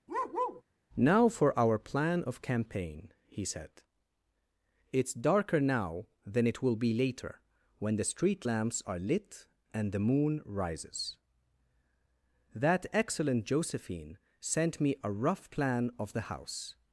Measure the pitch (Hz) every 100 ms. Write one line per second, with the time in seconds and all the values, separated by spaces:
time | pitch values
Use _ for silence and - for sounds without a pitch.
0 | - 403 508 370 494 494 _ _ _ -
1 | 127 208 233 - 143 - 117 107 - 139
2 | 156 175 123 - - 120 113 104 87 76
3 | 98 _ _ - 92 - 78 - _ _
4 | _ _ _ _ _ _ _ _ _ 131
5 | 127 120 143 202 202 160 135 127 90 85
6 | 107 _ - 113 117 - 127 113 120 110
7 | 131 123 - - _ _ _ _ 107 107
8 | 98 - 185 196 123 113 110 - - 90
9 | 98 185 - - - _ _ 110 104 101
10 | 107 139 151 151 - 98 90 80 - -
11 | - - _ _ _ _ _ _ _ _
12 | _ _ _ _ _ 110 143 180 - 208
13 | 220 - 147 123 104 135 170 127 - 85
14 | 76 82 _ _ - 160 165 - 143 131
15 | 107 101 139 190 - - 139 120 120 -
16 | 107 120 - 78 69 - - - _